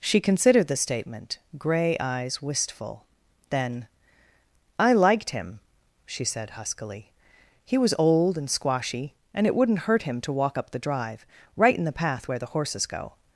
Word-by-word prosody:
She 215 - +4
considered 200 +3 +5
the 140 - -2
statement, 115 -4 -3 0.2
gray 165 +2 +1
eyes 125 0 -4
wistful. 140 -2 -4 0.5
Then, 125 -4 -3 0.9
"I 235 +2 +6
liked 210 -1 +5
him," 105 -3 -9 0.4
she - - -7
said 110 -2 -3
huskily. 105 -1 -9 0.5
"He 255 - 0
was 240 -4 +4
old 160 +3 +4
and 140 -3 -6
squashy, 130 +1 -2 0.2
and 205 +1 +2
it - - +1
wouldn't 235 -5 +3
hurt 225 +6 +2
him 125 -6 -5
to 145 +3 -5
walk 135 -1 -1
up 130 - -5
the 125 - -6
Drive, 120 -5 -5 0.3
right 230 +5 +6
in - - -2
the 155 - -1
path 140 -4 -3
where 125 -2 -3
the 125 - -8
horses 130 -6 -2
go. - - -10
140 Hz, 165 wpm, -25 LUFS, 120-180 Hz, 0.9 s, I